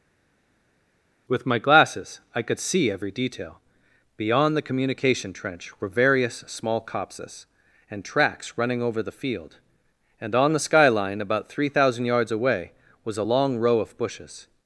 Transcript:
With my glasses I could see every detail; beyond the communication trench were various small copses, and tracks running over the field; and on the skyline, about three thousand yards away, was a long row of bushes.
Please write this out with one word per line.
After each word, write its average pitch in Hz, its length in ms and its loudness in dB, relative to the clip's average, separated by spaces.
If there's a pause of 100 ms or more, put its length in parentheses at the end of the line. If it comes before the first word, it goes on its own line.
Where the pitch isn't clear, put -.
(1300)
With 127 180 -2
my 123 120 2
glasses 135 640 4 (120)
I 120 80 -2
could 113 180 -4
see 160 300 0
every 98 220 -6
detail; 101 480 -8 (560)
beyond 131 400 2
the 147 60 0
communication 131 720 -2
trench - 440 -12
were 104 120 -6
various 123 580 2
small 113 320 -4
copses, - 680 -10 (440)
and 101 120 -10
tracks - 540 -2
running 120 260 -2
over 113 200 -2
the 95 100 -6
field; 98 460 -8 (640)
and 107 120 -4
on 143 200 4
the 147 60 0
skyline, 107 600 4
about 104 300 -4
three 143 180 -4
thousand 131 380 2
yards 120 260 0
away, 107 400 -2 (320)
was 107 140 -6
a 104 100 -2
long 131 300 0
row 117 240 2
of - 160 -6
bushes. - 500 -10 (180)